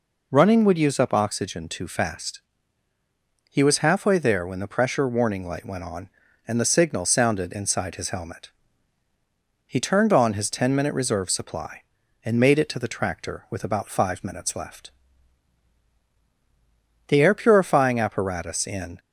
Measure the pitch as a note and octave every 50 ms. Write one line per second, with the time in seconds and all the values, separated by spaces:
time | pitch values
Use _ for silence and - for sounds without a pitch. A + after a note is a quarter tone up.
0 | _ _ _ _ _ _ C3 C3+ E3+ G#3 A3+ A3+ A3 G3+ F#3 E3 D3+ C#3+ C3+ -
1 | B2+ - - G#2+ G#2 G#2 - - G#2 F#2 - F2+ E2 E2 - - F#2+ - - -
2 | G2+ E2 D#2+ - - - - - _ _ _ _ _ _ _ _ _ _ _ _
3 | _ _ _ _ _ _ _ _ _ _ _ D3+ C#3 C#3+ C#3 - - D3+ F3+ G3+
4 | - G#3+ G3 F3+ C#3+ A#2+ G#2 F#2 F2 F2+ F#2+ F#2 G2+ G2 - - B2 C3+ - -
5 | C#3 B2+ A#2 A#2 A#2+ A2 G2+ F#2+ F2+ F2 F2 - - - G2 F2+ F2 E2+ E2+ F2
6 | G2 - _ _ _ _ _ _ _ - A2+ A#2 A#2 - - - E3+ D#3 - F#2+
7 | F2 - - C3+ A#2+ A#2 G#2+ F#2+ F2+ F2+ - G#2 G2+ - - - F#2 F2+ - -
8 | F2+ - - F2+ E2+ E2 F2+ - - - _ _ _ _ _ _ _ _ _ _
9 | _ _ _ _ _ _ _ _ _ _ _ _ _ _ - C3 - - F#3+ G3
10 | A3 G#3+ - C#3 A#2+ A2+ G2+ G2+ G#2 - - - C3 B2+ C#3 C#3 C#3 D3 - -
11 | B2+ - A2+ G2 F#2 - - - - - - E2 D2+ - - - _ _ _ _
12 | _ _ _ _ _ A2+ A2+ A#2+ B2 C3+ D3 D3+ - - - B2 B2 A#2 - -
13 | A2+ G2 E2 _ - - E2+ E2+ _ _ - G2+ - F#2+ A2 G2+ G2 - - -
14 | G#2 F#2 F2+ - - F#2+ F2 F2 - - - F2+ D#2 - - - - - _ _
15 | _ _ _ _ _ _ _ _ _ _ _ _ _ _ _ _ _ _ _ _
16 | _ _ _ _ _ _ _ _ _ _ _ _ _ _ _ _ _ _ _ _
17 | _ - D3 C#3+ C#3+ F3+ G#3+ - - A#3+ G#3 G3 F3 - - C#3+ C3+ B2+ B2 A#2
18 | A2 G#2 - - F#2+ F#2+ F#2 E2+ E2 E2 D#2+ - - A2+ G#2+ F#2+ F2+ E2+ F2 F2
19 | _ _